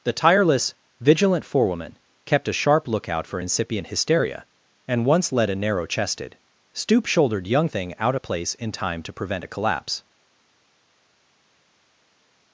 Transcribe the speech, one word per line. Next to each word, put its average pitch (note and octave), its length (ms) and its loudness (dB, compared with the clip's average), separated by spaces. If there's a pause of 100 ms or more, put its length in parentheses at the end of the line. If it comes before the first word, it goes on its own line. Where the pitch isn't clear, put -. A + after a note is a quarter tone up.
The A#2+ 100 -2
tireless, E3 600 4 (240)
vigilant E3 440 4
forewoman F#2 540 0 (280)
kept - 220 0
a G#2 60 -2
sharp D3+ 340 2
lookout G2 380 -2
for - 140 -6
incipient G#2 500 -4
hysteria, A2 580 -2 (400)
and A#2+ 200 0
once E3 260 2
led A2+ 180 2
a G2 60 -2
narrow G2 300 -2
chested, - 520 -6 (360)
stoop A3+ 320 2
shouldered G#2+ 420 0
young D3 200 2
thing F#2 340 -4
out A#2+ 160 0
of C3 100 -4
place F2 320 -6
in A2+ 160 -8
time E2+ 320 -4
to - 100 -12
prevent F#2 320 -6
a - 40 -18
collapse. - 560 -4 (2500)